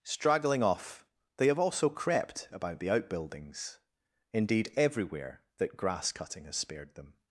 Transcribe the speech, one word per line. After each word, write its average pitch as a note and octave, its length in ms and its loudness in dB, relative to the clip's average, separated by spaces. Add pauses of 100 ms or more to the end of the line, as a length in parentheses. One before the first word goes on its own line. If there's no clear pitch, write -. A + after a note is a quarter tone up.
Straggling D3 600 2
off, - 420 0 (320)
they C3 100 6
have C#3+ 120 4
also F3 300 2
crept - 600 -2
about F2 280 -6
the F2 100 0
outbuildings, D#2+ 880 -2 (540)
indeed, A2 420 2
everywhere F2+ 680 0 (160)
that - 200 -2
grass F#2 340 -2
cutting - 340 -12
has D2 120 -8
spared D2 380 -10
them. C#2+ 180 -16 (160)